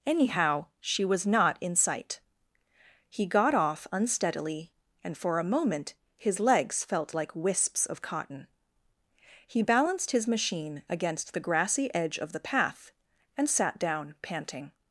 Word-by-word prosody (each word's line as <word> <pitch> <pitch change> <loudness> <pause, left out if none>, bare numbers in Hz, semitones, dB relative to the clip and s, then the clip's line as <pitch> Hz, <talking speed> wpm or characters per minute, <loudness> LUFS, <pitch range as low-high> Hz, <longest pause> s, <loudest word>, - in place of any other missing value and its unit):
Anyhow 205 - +2
she 200 - 0
was 195 0 +1
not 220 +2 +4
in 180 -1 -5
sight. - - +3 0.9
He 210 - -3
got 205 +3 +4
off 155 -1 +1
unsteadily, 165 -6 -1 0.3
and 160 - -8
for 170 0 -1
a 165 - 0
moment 215 - -1 0.2
his 205 -3 -1
legs 250 +3 +3
felt 165 -6 -4
like 155 -1 -4
wisps 190 +3 +2
of - - -10
cotton. - - -8 1.0
He 230 - -1
balanced 290 - +3
his 240 -4 +1
machine 170 -11 -2
against 170 -2 -3
the - - -3
grassy 195 - +1
edge 160 -2 -1
of 155 +2 -8
the 160 - -7
path 265 - -1 0.5
and 285 +1 +1
sat 215 -8 +2
down 155 -3 -3
panting. 145 -5 -8
180 Hz, 145 wpm, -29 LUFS, 160-230 Hz, 1.0 s, not